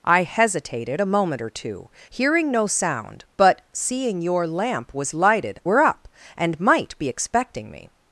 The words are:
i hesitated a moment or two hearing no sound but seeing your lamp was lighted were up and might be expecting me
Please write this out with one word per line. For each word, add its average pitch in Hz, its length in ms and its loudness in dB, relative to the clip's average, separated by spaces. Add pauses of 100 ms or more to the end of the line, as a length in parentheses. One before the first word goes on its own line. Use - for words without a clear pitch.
i 175 200 4
hesitated 156 760 -2
a 202 60 0
moment 190 380 0
or 113 80 -6
two 95 400 -10 (180)
hearing 294 440 0
no 220 140 2
sound 117 580 -4 (120)
but 190 260 6 (100)
seeing 247 480 -4
your 175 260 0
lamp 165 480 -4
was 139 180 -4
lighted 165 500 2
were 226 180 2
up - 280 0 (280)
and 165 220 -2
might 262 400 0
be 147 80 -4
expecting 123 640 -4
me - 200 -20 (200)